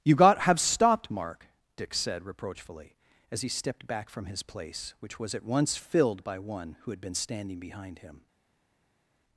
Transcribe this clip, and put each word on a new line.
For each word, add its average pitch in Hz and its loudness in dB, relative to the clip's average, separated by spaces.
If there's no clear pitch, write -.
"You 151 8
got 190 10
have 175 4
stopped, - 2
Mark," 85 -8
Dick - -8
said 90 -4
reproachfully, 90 -12
as 107 -4
he 127 -4
stepped - -6
back 107 -6
from 104 -10
his 95 -10
place, - -12
which - -14
was 110 -6
at 104 -8
once 135 0
filled 113 2
by 95 -6
one 92 -10
who 123 -8
had 95 -8
been 92 -10
standing 98 -8
behind 92 -14
him. 73 -18